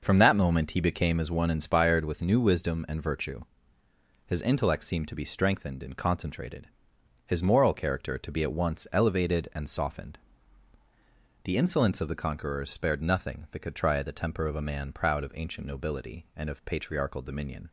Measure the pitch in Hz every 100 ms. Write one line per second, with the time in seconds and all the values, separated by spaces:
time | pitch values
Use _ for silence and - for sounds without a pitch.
0 | - 95 117 104 90 85 78 92 80 -
1 | 87 82 80 85 85 80 - 82 85 82
2 | 76 76 87 117 113 87 85 82 78 78
3 | 76 69 - 62 - _ _ _ _ _
4 | _ _ _ 87 117 135 101 78 - 85
5 | 76 76 73 - 95 95 71 67 65 -
6 | 90 87 76 - 62 73 - _ _ _
7 | _ _ _ 87 90 123 123 80 76 67
8 | - 65 - 73 73 76 85 80 - 92
9 | 113 92 87 85 76 78 73 - 71 -
10 | 67 - _ _ _ - _ _ _ _
11 | _ _ _ _ - 92 175 160 110 -
12 | 76 82 80 76 73 71 71 - 82 76
13 | 80 92 - 69 76 - 80 - 80 71
14 | 69 - 82 80 78 76 73 71 69 -
15 | 80 76 69 - 82 - 71 67 78 76
16 | 60 82 - - 76 71 - 78 - 73
17 | 71 73 67 69 71 64 -